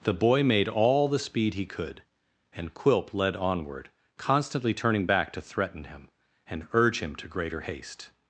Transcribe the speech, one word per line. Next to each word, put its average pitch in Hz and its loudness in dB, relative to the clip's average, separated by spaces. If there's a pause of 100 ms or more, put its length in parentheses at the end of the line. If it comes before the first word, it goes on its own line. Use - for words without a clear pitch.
The 101 2
boy 117 4
made 110 4
all 120 4
the 143 0
speed 110 -2
he 98 -6
could, - -8 (540)
and 85 -8
Quilp 113 2
led 95 2
onward, 85 -4 (240)
constantly 135 0
turning 104 2
back 90 2
to 92 -8
threaten 85 -6
him, 71 -16 (380)
and 78 -10
urge 117 2
him 76 -6
to - -14
greater 82 -6
haste. - -12 (200)